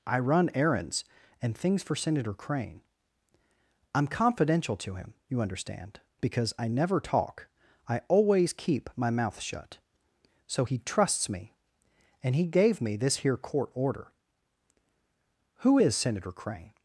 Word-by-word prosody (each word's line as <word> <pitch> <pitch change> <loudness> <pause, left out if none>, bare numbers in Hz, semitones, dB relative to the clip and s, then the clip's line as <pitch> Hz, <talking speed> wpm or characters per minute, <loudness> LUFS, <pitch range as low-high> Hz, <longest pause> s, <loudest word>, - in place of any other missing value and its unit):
I 125 - +1
run 155 +7 +4
errands 145 +5 +1 0.4
and 115 -2 -3
things 185 +1 +1
for 155 -4 -3
Senator 140 -9 -1
Crane. 135 +2 -6 1.1
I'm 145 +2 +2
confidential 160 - +2
to 95 +1 -8
him, 90 +4 -13
you 125 -3 -2
understand, 95 -3 -7 0.2
because 115 -4 -1
I 115 -1 -3
never 165 +10 +1
talk. - - -2 0.4
I 120 0 -2
always 190 -2 +5
keep 150 -10 -2
my 120 -1 0
mouth 115 -3 -2
shut. - - -9 0.7
So 135 - 0
he 130 0 -1
trusts - - +2
me - - -9 0.7
and 130 +1 0
he 175 +3 +3
gave 185 - +4
me 105 -2 -2
this 135 +5 +2
here 135 -4 +1
court 145 - -3
order" 130 0 -3 1.5
"Who 265 +3 +6
is 240 - +6
Senator 100 -7 -1
Crane?" - - -11
135 Hz, 145 wpm, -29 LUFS, 115-170 Hz, 1.5 s, Who